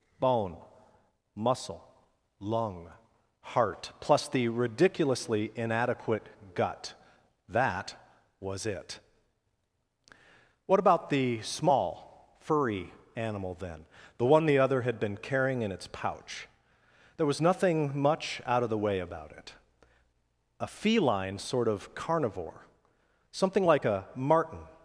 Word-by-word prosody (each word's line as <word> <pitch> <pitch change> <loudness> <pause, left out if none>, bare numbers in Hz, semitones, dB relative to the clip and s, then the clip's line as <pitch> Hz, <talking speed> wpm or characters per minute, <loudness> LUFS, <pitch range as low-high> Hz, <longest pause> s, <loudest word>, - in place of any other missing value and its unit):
Bone, 115 - +1 0.8
muscle, 125 +5 -2 0.6
lung, 100 -5 -4 0.5
heart - - -1
plus - - +3
the 125 -3 0
ridiculously 120 - +1
inadequate 115 -1 -2 0.2
gut - - -3 0.6
that - - 0 0.4
was 95 0 -7
it. - - -7 1.7
What 190 +1 +6
about 170 -4 +5
the 125 -5 +1
small, 100 - -1
furry, 110 - -1 0.2
animal 100 -5 -5
then; 85 -4 -12 0.3
the 120 - +1
one 155 +4 +7
the 145 -2 +5
other 135 -1 +3
had 120 -2 -2
been 105 -2 -4
carrying 130 0 0
in 105 - -3
its 90 - -11
pouch? - - -8 0.7
There 160 - +1
was 145 0 0
nothing 165 -5 +2
much 150 +1 +1
out 125 -1 +2
of 120 - -1
the 110 - -1
way 105 -2 0
about 90 - -10
it - - -18 1.1
a - - -4
feline 100 - +1
sort 120 +4 -1
of 105 -3 -4
carnivore, 165 -10 -4 0.6
something 190 +1 +1
like 160 -5 +5
a 95 -2 0
marten. 160 +5 +1
120 Hz, 115 wpm, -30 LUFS, 105-145 Hz, 1.7 s, one